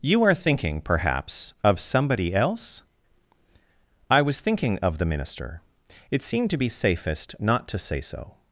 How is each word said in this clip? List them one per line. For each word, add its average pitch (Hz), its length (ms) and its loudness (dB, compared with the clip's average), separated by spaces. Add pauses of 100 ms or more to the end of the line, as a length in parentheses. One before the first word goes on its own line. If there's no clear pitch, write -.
"You 214 220 2
are 202 100 6
thinking, 85 480 0
perhaps, - 720 -2 (100)
of 101 160 4
somebody 123 540 2
else?" 147 500 -2 (1300)
I 139 120 6
was 143 200 0
thinking 147 380 0
of 85 200 0
the 90 60 0
Minister; 73 560 -4 (500)
it 135 120 -2
seemed 233 280 0
to 165 60 -2
be 127 140 -2
safest - 680 -2
not 113 280 0
to - 100 -6
say 78 220 -4
so. - 380 -10 (140)